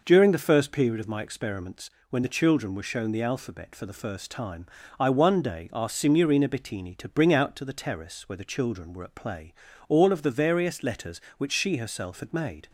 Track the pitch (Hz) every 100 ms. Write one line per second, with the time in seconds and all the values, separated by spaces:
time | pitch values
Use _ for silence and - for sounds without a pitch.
0 | - 180 202 160 - 147 143 - 123 113
1 | 107 107 - - 113 98 90 - - _
2 | _ 127 127 - 165 151 107 95 - 123
3 | 113 110 117 131 - 85 82 - 101 -
4 | 110 95 - - 107 85 87 - - -
5 | 131 131 170 196 127 82 85 113 113 -
6 | 147 156 165 143 139 131 - 101 90 90
7 | - - 165 143 143 - 135 - 156 92
8 | 80 - - 95 98 - 120 92 82 90
9 | 87 - 117 85 80 _ - - - 151
10 | 190 175 147 120 156 175 175 165 - -
11 | 87 85 - _ 143 - 202 143 113 -
12 | 90 - 113 165 147 78 -